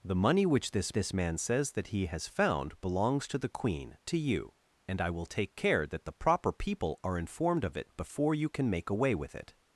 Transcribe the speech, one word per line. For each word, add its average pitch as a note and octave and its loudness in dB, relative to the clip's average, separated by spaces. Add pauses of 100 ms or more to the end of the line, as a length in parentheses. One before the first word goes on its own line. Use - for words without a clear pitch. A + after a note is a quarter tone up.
The F#2 0
money C#3+ 6
which C#3+ 2
this - 0
this - 0
man E2+ 2
says C#3 0
that G2+ -4
he F#2+ 0
has D#2+ -6
found F2+ -2
belongs G#2 0
to C#3+ -2
the C3 -2
Queen, G#2 -4
to E3+ -2
you, B2+ 0 (340)
and F#2 -2
I F2 0
will E2+ -4
take - -4
care A2 2
that - -8
the - -8
proper - 2
people - -4
are F#2 -2
informed D#3+ 0
of F2 -4
it - -8
before D3 0
you D3+ -2
can C3 0
make F2 0
away A2+ 2
with C#2+ -6
it. - -12 (220)